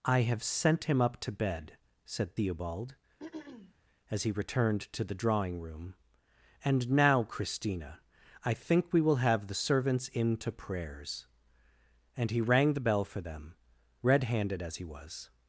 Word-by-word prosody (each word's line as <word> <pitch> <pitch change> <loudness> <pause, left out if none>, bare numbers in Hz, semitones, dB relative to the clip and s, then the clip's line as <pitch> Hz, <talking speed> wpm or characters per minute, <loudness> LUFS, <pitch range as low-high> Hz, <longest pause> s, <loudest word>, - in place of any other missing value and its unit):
"I 130 -1 +4
have 115 -1 -1
sent 160 +6 +2
him 150 -5 +3
up 120 0 +2
to - - -4
bed," 95 -7 -5 0.3
said 90 - -5
Theobald, 95 +5 -4 1.2
as 105 -3 -2
he 110 - 0
returned 105 0 0
to 115 - -3
the 100 -1 -7
drawing 100 -5 0
room, 85 +3 -12 0.7
"and 130 -3 +1
now, 140 -3 +7
Christina, 100 -5 -5 0.4
I 120 - +1
think 170 +8 +1
we 170 -2 +6
will 155 -1 +4
have 115 -5 +2
the 100 - -6
servants 130 -1 +1
in 115 -2 0
to 110 +1 -5
prayers," 75 -8 -8 0.9
and 115 -2 -1
he 115 +1 +1
rang 130 +6 +5
the 140 -4 -5
bell 105 -3 +3
for 100 - -8
them, 80 -1 -12 0.5
red 135 +1 +6
handed 100 -6 -2
as 85 -2 -6
he 90 - -9
was. 75 -4 -12
110 Hz, 160 wpm, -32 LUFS, 95-125 Hz, 1.2 s, now